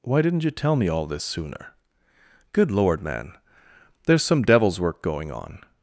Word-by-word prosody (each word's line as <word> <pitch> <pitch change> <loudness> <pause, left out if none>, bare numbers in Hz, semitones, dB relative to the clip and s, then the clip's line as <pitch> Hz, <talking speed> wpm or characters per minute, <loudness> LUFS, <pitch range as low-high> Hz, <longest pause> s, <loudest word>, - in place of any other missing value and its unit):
"Why 140 +5 +2
didn't 170 0 0
you 160 - +1
tell 150 +1 -1
me 115 -9 +1
all 80 -1 -2
this 75 0 -7
sooner? 80 -4 -8 0.8
Good 210 -1 +3
Lord, 95 -6 +1
man, - - -8 0.7
there's 165 -1 +5
some 155 -7 +2
devil's 105 -5 +5
work 85 -3 -3
going 75 -3 -5
on!" - - -14
100 Hz, 175 wpm, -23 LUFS, -, 0.8 s, there's